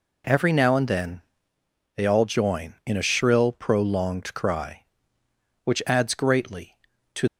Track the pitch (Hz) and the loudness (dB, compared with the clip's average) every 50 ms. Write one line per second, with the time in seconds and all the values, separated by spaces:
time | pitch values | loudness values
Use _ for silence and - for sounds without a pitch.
0 | _ _ _ _ _ - 131 139 - 170 160 147 131 127 131 135 135 117 101 90 | _ _ _ _ _ 0 2 2 2 2 2 4 4 4 2 0 0 0 -2 -2
1 | 90 87 90 87 _ _ _ _ _ _ _ _ _ _ _ _ _ _ _ - | -2 -6 -10 -14 _ _ _ _ _ _ _ _ _ _ _ _ _ _ _ -2
2 | 101 101 101 110 113 107 - 123 107 101 92 80 82 82 - _ _ - 107 95 | 0 2 4 2 2 2 0 0 0 0 -2 -4 -6 -12 -16 _ _ -4 -2 -2
3 | 87 - - - - 123 120 117 120 123 120 _ - - 113 104 104 101 98 95 | 0 -2 -2 2 2 4 4 4 4 2 -2 _ 0 0 2 2 2 0 0 -2
4 | 92 92 92 92 - - - - - 101 87 80 78 - - - _ _ _ _ | -2 -2 -4 -6 -8 -10 -8 -4 -2 -2 -2 -2 -6 -10 -14 -20 _ _ _ _
5 | _ _ _ _ _ _ _ _ _ _ _ _ _ 131 120 - - - 127 127 | _ _ _ _ _ _ _ _ _ _ _ _ _ -2 -2 -2 0 0 0 0
6 | 123 113 - - 139 135 131 131 123 - 98 87 - - _ _ _ _ _ _ | 0 -2 -4 -2 0 0 0 0 -2 -6 -14 -14 -14 -16 _ _ _ _ _ _
7 | _ _ _ - - 120 _ | _ _ _ -2 -2 -2 _